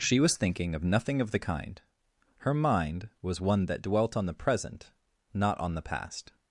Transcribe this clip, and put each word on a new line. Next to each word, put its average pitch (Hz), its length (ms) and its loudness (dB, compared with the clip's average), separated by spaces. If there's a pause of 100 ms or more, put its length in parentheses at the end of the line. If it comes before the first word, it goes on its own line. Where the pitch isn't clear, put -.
She 127 180 2
was 160 160 4
thinking 87 380 -2
of 78 100 -2
nothing 117 380 2
of 113 80 -2
the 110 80 -2
kind. - 420 -4 (580)
Her 139 180 -2
mind 98 540 0 (120)
was 90 180 -2
one 95 280 4
that 85 160 -4
dwelt 107 340 2
on 101 80 0
the 87 80 -2
present, - 600 -2 (380)
not 101 280 2
on 85 160 -2
the 80 80 -4
past. - 480 -8 (200)